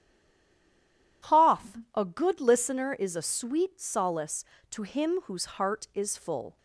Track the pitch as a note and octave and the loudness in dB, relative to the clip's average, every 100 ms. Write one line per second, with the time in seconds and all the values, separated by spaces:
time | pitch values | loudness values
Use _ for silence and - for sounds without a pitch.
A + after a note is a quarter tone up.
0 | _ _ _ _ _ _ _ _ _ _ | _ _ _ _ _ _ _ _ _ _
1 | _ _ - D#4 D#4+ G#3 - A#3 - - | _ _ 4 8 8 4 -4 -18 -6 -4
2 | F#3+ - F4 F#4 B3 A#3+ - C4 C4+ C#4 | -4 0 0 2 4 4 4 -4 -4 -4
3 | F#3+ E3+ - - A#3 D4+ F#4+ - - A3 | -4 -4 -4 -6 -2 -2 -2 -4 -6 -2
4 | F#3 E3 D3+ - - - _ - G3+ C#4 | 0 -2 -4 -8 -10 -20 _ -10 -6 -2
5 | D#4+ F4+ - F3+ - - G3 G#3+ - G3+ | -2 -2 -4 -8 -8 -4 -4 -4 -8 -6
6 | G#3 - - C#3 G#2+ _ | -6 -6 -6 -6 -8 _